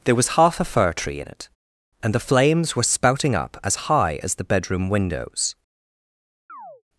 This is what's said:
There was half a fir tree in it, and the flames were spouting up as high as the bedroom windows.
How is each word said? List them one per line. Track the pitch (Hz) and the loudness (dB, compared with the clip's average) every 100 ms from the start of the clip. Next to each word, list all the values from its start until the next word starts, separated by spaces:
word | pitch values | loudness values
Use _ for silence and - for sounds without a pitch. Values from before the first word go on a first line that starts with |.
There | - | 2
was | 120 - | 2 2
half | - 170 - | 4 4 4
a | |
fir | 175 123 92 | -2 2 2
tree | 78 - 71 | 0 -8 -8
in | - | -12
it, | - - _ _ _ _ _ | -14 -20 _ _ _ _ _
and | 110 | -2
the | 113 | -2
flames | - 127 139 160 160 123 | 2 4 4 2 0 -2
were | |
spouting | 117 - 123 135 147 | -2 2 2 2 0
up | 104 62 - | 0 -2 -6
as | 101 - - | -6 -6 0
high | 214 87 73 | 2 2 -2
as | - | -6
the | - | -6
bedroom | 95 98 90 92 92 | -2 -2 0 -2 0
windows. | 101 95 69 60 - - - _ _ _ _ _ _ _ _ _ 1077 784 539 _ | 0 0 -4 -8 -6 -6 -8 _ _ _ _ _ _ _ _ _ -20 -20 -20 _